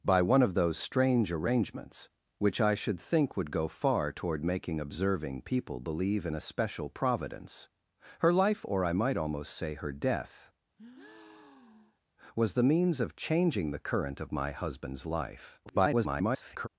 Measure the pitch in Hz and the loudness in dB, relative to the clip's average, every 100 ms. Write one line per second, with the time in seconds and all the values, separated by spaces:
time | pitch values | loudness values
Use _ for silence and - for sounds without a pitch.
0 | - 92 90 135 120 90 85 80 - 131 | 6 4 6 6 6 4 2 0 -2 0
1 | 131 123 95 82 87 123 101 - - - | 4 2 2 0 2 2 0 -4 -14 -16
2 | - _ _ _ 101 - 107 104 - 92 | -18 _ _ _ 0 2 0 2 -2 -4
3 | - 160 139 - 78 85 80 - 139 110 | 0 2 2 0 -2 -2 -2 0 0 2
4 | 73 - 87 78 82 90 - 80 73 76 | -2 -2 -4 0 0 -2 -2 -4 -4 -2
5 | 98 92 73 67 - 127 - 65 67 80 | 0 0 -4 -8 -4 -4 -4 -8 -6 -2
6 | 95 104 82 78 - - 110 - 73 - | 0 0 -2 -6 -6 -4 -4 -4 -10 -4
7 | 131 113 69 52 - - - _ _ _ | -2 -2 -6 -10 -14 -16 -20 _ _ _
8 | - - 165 175 196 214 - 98 87 90 | -20 0 2 4 2 0 -2 0 2 2
9 | 120 104 78 73 76 - 78 76 76 71 | 2 0 -2 -4 -6 -6 -6 -4 -6 -2
10 | - 85 - - - _ _ _ 226 254 | -2 -2 -4 -16 -20 _ _ _ -20 -20
11 | 403 427 - 320 294 269 247 - _ _ | -20 -20 -20 -20 -20 -20 -20 -20 _ _
12 | _ _ - - 110 123 127 160 180 127 | _ _ -10 0 0 4 4 4 2 2
13 | 90 - - 160 180 110 78 71 - 113 | -2 -4 -2 2 2 2 -2 -4 -2 -2
14 | 71 71 76 73 69 73 87 69 71 67 | -2 -4 -4 -4 -4 -4 -6 -6 -8 -8
15 | 85 82 60 50 - - - - 95 120 | -4 -4 -4 -10 -20 -20 -4 2 4 4
16 | 90 71 101 131 - - - | 0 0 0 -2 -6 -10 -10